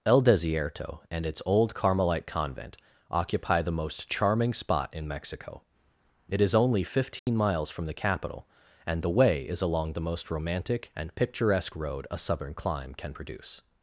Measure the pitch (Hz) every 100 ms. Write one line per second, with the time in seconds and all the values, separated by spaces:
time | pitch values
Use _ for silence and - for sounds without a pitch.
0 | - 131 123 95 80 78 76 - - -
1 | _ 82 80 - 90 101 113 - 95 95
2 | 87 82 - 82 73 62 57 - _ _
3 | _ 85 92 101 - 87 85 80 78 -
4 | - - 101 113 117 117 - 78 65 80
5 | 76 73 - - - - _ _ _ _
6 | _ _ - 101 98 110 123 110 87 135
7 | 131 - - 113 107 85 76 - 80 -
8 | 104 92 - - - _ _ _ - 82
9 | 87 95 127 76 67 87 90 82 80 78
10 | 82 85 - 80 82 90 85 120 - -
11 | 80 - 160 - 113 92 - 80 76 69
12 | - - - 82 71 78 92 73 65 71
13 | 78 - - - - - _ _